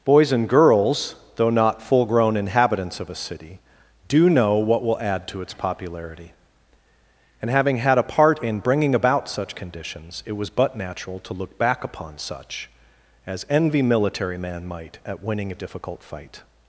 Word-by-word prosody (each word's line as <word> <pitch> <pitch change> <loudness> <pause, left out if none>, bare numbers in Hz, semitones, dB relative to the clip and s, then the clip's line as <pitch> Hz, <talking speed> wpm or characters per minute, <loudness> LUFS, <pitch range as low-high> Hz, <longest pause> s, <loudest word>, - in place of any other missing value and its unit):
Boys 145 +1 +6
and 115 -4 +1
girls, 130 -7 +5 0.2
though 115 0 +2
not 110 -1 +2
full 125 +2 +2
grown 110 -1 +3
inhabitants 100 -2 0
of - - -8
a - - -12
city, 80 +4 -10 0.5
do 160 +7 +5
know 110 -9 +4
what 110 +3 +1
will 115 -1 -1
add 95 -5 -4
to 95 -1 -8
its - - -12
popularity; 85 -2 -8 1.1
and 115 - -5
having 135 0 +2
had 130 +1 +3
a - - +6
part 155 +5 +3
in 110 -3 -3
bringing 135 +3 +2
about 125 +3 +2
such 100 -2 -7
conditions, 85 -1 -11
it 110 - -10
was 105 -1 -6
but 130 -2 0
natural 95 -1 -9
to - - -11
look 95 0 -10
back - - 0
upon 75 -2 -11
such, 75 - -9 0.6
as 95 0 -7
envy 150 0 +2
military 100 -6 0
man 90 -1 -9
might 85 -3 -12
at - - -9
winning 105 -1 -5
a - - -10
difficult - - -11
fight. - - -16
105 Hz, 175 wpm, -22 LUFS, 90-125 Hz, 1.1 s, Boys